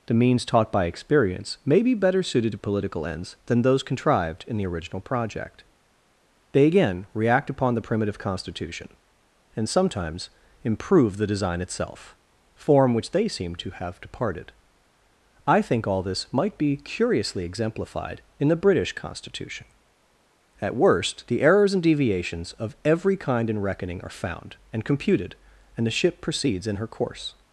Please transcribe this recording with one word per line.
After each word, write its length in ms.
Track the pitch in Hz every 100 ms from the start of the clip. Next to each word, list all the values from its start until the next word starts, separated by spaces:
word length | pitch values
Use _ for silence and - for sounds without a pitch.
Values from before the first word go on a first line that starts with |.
| -
The 60 |
means 320 | 113 123 123
taught 260 | - 120 110
by 140 | 107
experience 720 | 87 - - 147 101 92 - -
may 200 | 131 170
be 100 | 240
better 300 | 233 190 185
suited 300 | 180 131 113
to 40 | 107
political 480 | 107 101 95 90
ends 320 | 78 80 90 - -
than 160 | 120
those 200 | 123 135
contrived 640 | - 127 160 120 82 - -
in 100 | 110
the 100 | 95
original 340 | 85 85 95
project. 640 | - 123 113 - - - _ _ _ _ _ _ _ _ _
They 140 | 139 147
again 400 | 190 135 90 101
react 360 | 110 113 127 -
upon 260 | 135 127
the 60 | 117
primitive 360 | - 110 107 -
constitution, 800 | 104 92 - - 85 - - _ _ _ _ _ _ -
and 120 | 110
sometimes 600 | 185 190 - 82 85 - _ _ _
improve 540 | 120 104 - 190 113 98
the 100 | 104
design 340 | 101 98 87
itself, 560 | 90 - - - - _ _ _ _
form 400 | _ - 139 135
which 160 | 117 -
they 180 | 175 214
seem 260 | - 90 85
to 140 | 92
have 300 | - 87 -
departed. 520 | - - 117 82 - _ _ _ _ _ _ _ _ _ -
I 140 | 180
think 260 | 208 117 107
all 160 | 95
this 280 | 95 92 -
might 240 | 123 196 -
be 200 | 147 139
curiously 680 | - - 240 160 98 101
exemplified 760 | 87 90 110 - 92 82 82 - _ _
in 100 | 143
the 80 | 170
British 360 | 196 160 90
Constitution. 720 | - - - - - - - - _ _ _ _ _ _ _ _ _
At 140 | 101
worst, 520 | 120 185 95 85 - -
the 140 | 120
errors 320 | 147 202 202
and 100 | 190
deviations 680 | 165 147 127 92 87 85 85
of 240 | - 113 -
every 320 | 151 170 196 190
kind 320 | - 120 113
in 100 | 107
reckoning 420 | 98 90 90 90
are 60 | 90
found 480 | - 92 82 101 - _
and 140 | 113
computed, 520 | - 139 - 175 90 - - _ _ -
and 100 | 113
the 40 |
ship 300 | - 175 -
proceeds 460 | - - - 92 104
in 100 | 98
her 100 | 110
course. 480 | - 123 - - - _